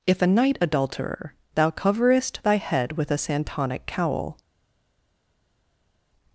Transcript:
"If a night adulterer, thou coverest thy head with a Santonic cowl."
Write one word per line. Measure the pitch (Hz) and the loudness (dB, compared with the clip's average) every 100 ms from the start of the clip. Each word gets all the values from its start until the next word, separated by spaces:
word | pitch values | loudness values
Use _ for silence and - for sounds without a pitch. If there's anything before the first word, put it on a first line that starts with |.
| - | 0
"If | 185 | 2
a | 180 | 4
night | 202 269 277 | 4 2 2
adulterer, | 165 139 135 - - - - _ _ | 0 0 0 -4 -6 -8 -10 _ _
thou | - 160 | 0 0
coverest | - 196 214 247 254 - - | 2 0 2 4 4 0 -4
thy | 208 208 | 0 0
head | - 143 123 | 0 -2 0
with | 151 143 | -4 -2
a | 147 | -2
Santonic | - 147 151 - 131 131 | -2 -4 -4 -4 -6 -6
cowl." | - - 165 - - - _ _ _ _ _ _ _ _ _ _ _ _ _ _ _ _ _ _ _ | -8 -4 -2 -2 -6 -12 _ _ _ _ _ _ _ _ _ _ _ _ _ _ _ _ _ _ _